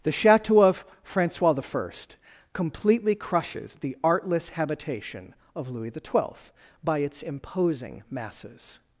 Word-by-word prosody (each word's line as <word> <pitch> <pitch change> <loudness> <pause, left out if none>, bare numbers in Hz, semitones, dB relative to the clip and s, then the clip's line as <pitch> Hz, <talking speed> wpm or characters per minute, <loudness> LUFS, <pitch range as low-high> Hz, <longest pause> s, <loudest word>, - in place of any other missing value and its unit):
The 155 - +1
chateau 215 +5 +7
of 185 -1 +5 0.2
Francois 175 -3 +2
I 135 - -5 0.6
completely 210 +6 +2
crushes 175 -4 -4
the 135 -3 -5
artless 170 0 +1
habitation 145 - -6 0.2
of 150 -6 -7
Louis 115 -2 -8
the - - -10
Twelfth. - - -3 0.3
by 155 -2 0
its 145 0 -4
imposing 155 -2 -4
masses. - - -11
165 Hz, 120 wpm, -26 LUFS, 145-185 Hz, 0.6 s, chateau